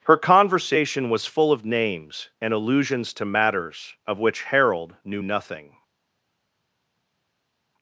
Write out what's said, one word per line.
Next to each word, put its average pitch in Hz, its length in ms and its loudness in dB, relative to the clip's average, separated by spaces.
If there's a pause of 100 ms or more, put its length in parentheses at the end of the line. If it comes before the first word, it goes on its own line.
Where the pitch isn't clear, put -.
Her 156 120 6
conversation 156 920 2
was 110 160 -2
full 156 240 2
of 123 120 0
names 107 680 -4 (120)
and 110 120 -2
allusions 123 640 -2
to 107 100 -8
matters 101 680 -2 (120)
of 104 100 -4
which 110 260 -2
Harold 104 600 0
knew 101 180 -8
nothing. 92 580 -8 (2000)